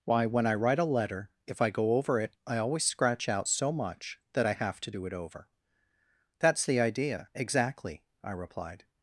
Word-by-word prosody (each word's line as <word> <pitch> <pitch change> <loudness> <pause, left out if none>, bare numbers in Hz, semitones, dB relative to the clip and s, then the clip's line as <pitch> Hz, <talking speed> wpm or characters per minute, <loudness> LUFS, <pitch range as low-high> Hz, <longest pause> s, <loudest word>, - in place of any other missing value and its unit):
"Why, 115 0 +3
when 115 +1 +2
I 110 - +3
write 120 +7 +3
a 170 - +4
letter, 105 - -2 0.2
if - - -7
I 115 - +5
go 110 +2 +1
over 125 -2 +2
it 110 - -5
I 115 - -2
always 155 +9 0
scratch 120 -1 +2
out 100 -1 0
so 140 +1 +2
much 155 - -6
that - - +2
I - - +3
have - - -4
to - - -7
do 95 -2 -8
it 95 - -7
over." 85 -3 -11 0.9
"That's 160 -1 +5
the 130 -4 +3
idea, 125 +5 0
exactly," 130 +1 -2 0.2
I 100 - -8
replied. 90 -2 -10
115 Hz, 200 wpm, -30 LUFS, 105-130 Hz, 0.9 s, I